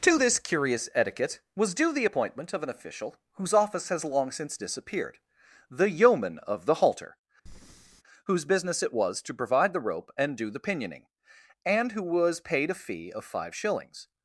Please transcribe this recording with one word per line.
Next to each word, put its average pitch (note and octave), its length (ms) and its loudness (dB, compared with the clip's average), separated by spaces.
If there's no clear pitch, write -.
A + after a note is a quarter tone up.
To E4+ 160 6
this C4 240 4
curious C#3 560 0
etiquette A#2 460 0
was F#3+ 180 0
due D#4+ 160 2
the C#4 140 0
appointment D3 500 -2
of F3 80 -4
an D3+ 80 -6
official - 460 -10
whose F#3 200 -2
office G#3 360 2
has E3 160 -2
long C3+ 260 0
since - 240 -8
disappeared, - 640 -6
"the D#3+ 180 2
yeoman D#3 540 4
of G2+ 240 -4
the D#3+ 180 4
halter," - 320 0
whose F3 180 0
business F3+ 380 0
it - 100 -2
was G2+ 300 0
to - 100 -10
provide C3 400 2
the F3+ 60 -2
rope G2+ 380 -4
and C#3 180 0
do A2 140 -4
the A2+ 80 -10
pinioning, G#2+ 480 -6
and A3 280 0
who G#3 100 -6
was E3+ 380 2
paid D3+ 280 0
a F#3 60 -2
fee E2+ 360 -10
of G#2+ 140 -10
five E2+ 300 -6
shillings. - 540 -4